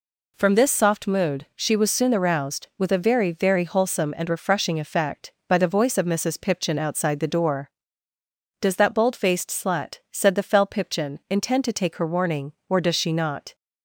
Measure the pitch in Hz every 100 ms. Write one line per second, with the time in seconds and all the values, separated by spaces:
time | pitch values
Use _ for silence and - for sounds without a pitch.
0 | _ _ _ _ 196 202 277 - 208 208
1 | - 196 165 139 - - - 214 208 -
2 | 254 220 180 160 139 - - - 190 190
3 | 202 247 233 165 190 190 175 190 190 -
4 | 151 - 170 165 - 202 - 160 151 175
5 | 151 - - _ _ 180 180 196 247 -
6 | 175 165 170 - - 180 - 147 156 -
7 | 156 147 156 170 165 139 139 _ _ _
8 | _ _ _ _ _ _ 196 185 208 -
9 | 233 - 196 180 - - 190 170 - -
10 | _ - 202 190 - 202 202 - - -
11 | 143 143 _ 196 - 254 254 - 180 -
12 | 165 175 180 151 139 _ _ 185 170 165
13 | 170 160 160 143 - _ _ _